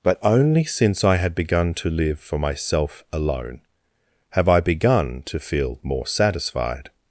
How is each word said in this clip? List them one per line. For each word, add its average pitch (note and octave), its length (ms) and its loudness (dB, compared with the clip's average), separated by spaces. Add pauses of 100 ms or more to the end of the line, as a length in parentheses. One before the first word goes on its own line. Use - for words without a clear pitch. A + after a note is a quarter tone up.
But F#2 180 2
only C#3+ 420 4
since G#2+ 400 0
I F#2+ 140 4
had F2 180 0
begun E2+ 400 0
to - 140 -4
live D#2 300 -2
for - 180 -8
myself D2 720 -2
alone, C2 500 -4 (680)
have F2+ 160 2
I F2 120 6
begun E2 680 0
to - 140 -8
feel C2+ 440 -4
more C2 240 -4
satisfied." B1+ 840 -2 (180)